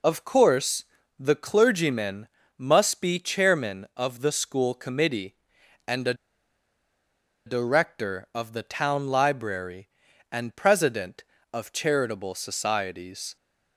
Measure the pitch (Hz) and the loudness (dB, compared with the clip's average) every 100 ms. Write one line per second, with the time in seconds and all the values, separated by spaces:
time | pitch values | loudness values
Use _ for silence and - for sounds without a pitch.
0 | 156 156 - 269 214 131 - - - _ | 2 0 0 6 8 6 0 -6 -8 _
1 | _ _ 135 147 - 208 240 185 160 120 | _ _ 0 0 2 4 6 4 0 0
2 | 101 98 113 _ _ - 131 165 208 - | -4 -6 -16 _ _ -12 -2 0 0 -2
3 | 180 175 - - 190 170 110 95 101 - | -4 -4 -6 0 2 2 -2 -8 -14 -6
4 | 127 120 143 - - 135 123 123 - 127 | -6 -2 -4 -2 -4 -2 -2 -4 -6 0
5 | 160 117 92 _ _ _ _ _ - 127 | 0 -2 -8 _ _ _ _ _ -6 -2
6 | 123 123 _ _ _ _ _ _ _ _ | -2 -4 _ _ _ _ _ _ _ _
7 | _ _ _ _ - 123 120 147 165 - | _ _ _ _ -6 -2 2 2 2 -4
8 | 104 95 - 117 113 113 - - 143 143 | -6 -6 -8 -10 -8 -10 -10 -4 -2 -2
9 | 139 131 143 135 110 92 92 92 - _ | 0 2 2 0 -4 -6 -8 -12 -18 _
10 | _ _ _ 120 120 - 196 202 151 110 | _ _ _ -8 -8 2 4 6 4 0
11 | 92 - _ _ _ 117 - - 156 147 | -8 -12 _ _ _ -8 -8 -4 0 0
12 | 120 104 95 92 - - 107 107 95 87 | 0 -4 -6 -8 -8 -4 0 0 -2 -8
13 | 90 95 - - _ _ _ | -14 -12 -12 -14 _ _ _